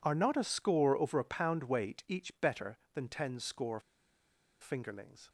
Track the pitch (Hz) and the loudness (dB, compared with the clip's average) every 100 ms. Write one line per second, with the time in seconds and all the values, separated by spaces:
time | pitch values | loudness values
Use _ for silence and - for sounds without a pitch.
0 | 151 151 214 294 - - - 160 143 135 | 2 2 2 2 -2 -2 2 6 6 6
1 | - 147 - - 165 165 127 123 104 - | 2 0 -2 0 0 0 0 0 0 -6
2 | - 185 - _ 156 - 98 117 _ - | -6 -6 -6 _ 0 0 -8 -10 _ -10
3 | 127 - 143 123 - - 120 110 _ _ | -8 -6 -6 -4 -8 -4 -4 -4 _ _
4 | _ _ _ _ _ _ - 135 117 101 | _ _ _ _ _ _ -8 -6 -6 -10
5 | - - - | -14 -20 -20